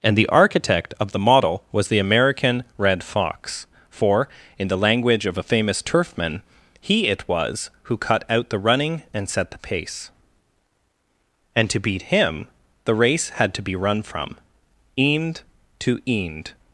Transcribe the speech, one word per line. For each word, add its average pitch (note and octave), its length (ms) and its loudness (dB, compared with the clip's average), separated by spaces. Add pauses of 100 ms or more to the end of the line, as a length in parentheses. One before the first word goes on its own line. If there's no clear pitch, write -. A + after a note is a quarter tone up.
And G#2 140 4
the A2 100 4
architect C#3+ 720 2
of G2+ 120 -4
the G#2+ 80 -4
model G2+ 520 4
was G2+ 160 0
the G#2+ 120 2
American B2 640 2 (140)
red F#2+ 260 0
fox; - 640 -6 (220)
for, G#2+ 380 2 (300)
in F#2+ 100 -4
the F#2+ 100 -2
language A2 480 2
of F#2 120 -2
a F#2 60 -4
famous G#2+ 380 0
turfman, F#2 600 -2 (380)
he F#3+ 280 0
it G2+ 220 -2
was E2+ 420 -4 (140)
who A#2 140 -4
cut - 320 0
out A#2 200 0
the A2 80 -4
running C#3 440 0 (100)
and G2+ 160 -6
set F#2+ 220 -2
the - 80 -16
pace, - 520 -10 (1400)
and A2+ 160 2
to A2 100 0
beat G2 240 -2
him, A2+ 440 0 (380)
the A#2 80 2
race A#2+ 360 2
had G#2+ 240 0
to - 80 -8
be F#2+ 140 -4
run G2+ 260 0
from" - 360 -8 (600)
eend D3+ 440 -2 (380)
to B2 180 0 (100)
eend." F2 440 -6 (220)